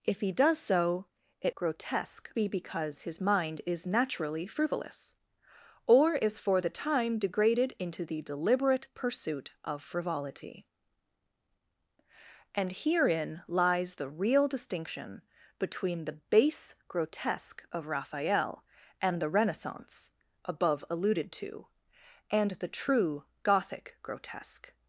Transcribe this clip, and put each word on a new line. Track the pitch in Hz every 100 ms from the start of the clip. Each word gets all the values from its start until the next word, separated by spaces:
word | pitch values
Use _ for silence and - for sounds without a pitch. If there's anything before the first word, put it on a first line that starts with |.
If | - 196
he | 196
does | 180 294 311
so, | - 180 170 180 196 _ _ _
it | 185
grotesque | - 170 160 - 247 - - -
be | - 202
because | 190 - - 156 151
his | 175 160
mind | 190 202 160 160 -
is | 170 180
naturally | 208 262 - 151 160 185
frivolous, | - 302 156 - - - - _ _ _ - - _ -
or | 247 320
is | 330 214 -
for | - 185
the | 185
time | - 302 285 233 220
degraded | 190 214 220 233 262 -
into | 180 160
the | 165 156
deliberate | 139 147 175 254 269 - -
pursuit | - 247 - - 143 - _
of | - 147
frivolity. | - 175 170 156 143 - - - _ _ _ _ _ _ _ _ _ _ _ _ _ _ _ - - - _
And | - 185
herein | 180 294 339 247 165 151 160 -
lies | 175 180 180 180
the | - 139
real | 151 202 277 285
distinction | 277 - 170 160 - - 98 _ _ - _
between | 185 - 185 170
the | 156 156
base | _ 214 294 - - - _
grotesque | - 160 - 254 - - - -
of | 170 151
Raphael | 143 - 143 156 196 117 - _ _ - _
and | 190 170
the | 156
Renaissance, | 185 220 151 143 - - - - _ _ _
above | - 156 170 147 -
alluded | 170 202 208 -
to, | - - - - _ _ _ - - _
and | 214 208
the | 196 -
true | - - 262 170 147 _ _
Gothic | - 196 - - - _
grotesque. | - - - - - - - _